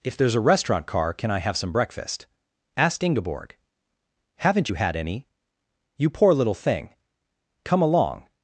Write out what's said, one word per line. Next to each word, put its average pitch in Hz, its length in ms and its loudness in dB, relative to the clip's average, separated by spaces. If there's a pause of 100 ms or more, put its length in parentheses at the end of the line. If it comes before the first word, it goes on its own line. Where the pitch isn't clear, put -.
"If 123 140 -8
there's 123 180 2
a 117 40 2
restaurant 113 480 2
car 82 260 -2
can 110 180 -4
I 98 80 -2
have 95 180 -4
some 87 160 -6
breakfast?" - 540 -6 (500)
asked 160 280 0
Ingeborg. 95 520 -4 (800)
"Haven't 190 340 0
you 98 80 -2
had 82 200 -2
any? 82 320 -6 (720)
You 156 120 0
poor 190 240 4
little 123 200 2
thing. 95 400 -4 (680)
Come 185 180 0
along." 151 460 2 (160)